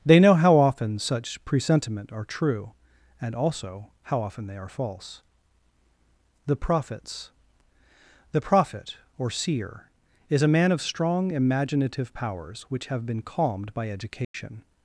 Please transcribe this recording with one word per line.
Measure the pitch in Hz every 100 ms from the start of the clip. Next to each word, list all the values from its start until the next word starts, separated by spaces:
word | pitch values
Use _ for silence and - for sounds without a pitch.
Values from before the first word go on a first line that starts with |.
They | 147 165
know | 196
how | 175 180 156
often | 139 - 110 104
such | - 120 - -
presentiment | - 135 - 160 120 104 104
are | 110
true, | 107 - 156 110 107 _ _ _ _ _
and | 120
also | 117 156 151 92 95 107 _
how | - 131
often | 104 - 101
they | 98
are | 95
false. | - 120 92 - - _ _ _ _ _ _ _ _ _ _ _ _ -
The | 139
Prophets | - 165 - 107 - - - _ _ _ _ _ _ _ _ _ _
The | 151
prophet | - 196 170 104 - - _ -
or | 123
seer | - - 135 95 - - _ _ _ _
is | 143
a | 151
man | 156 180
of | 170
strong | - - 165 180 185
imaginative | 151 127 131 139 147 131 - 123
powers | - 120 92 78 110 -
which | 127 -
have | 127 117
been | 113
calmed | - - 147 98 104
by | 117 110
education. | 98 113 - 123 - - 113 _ _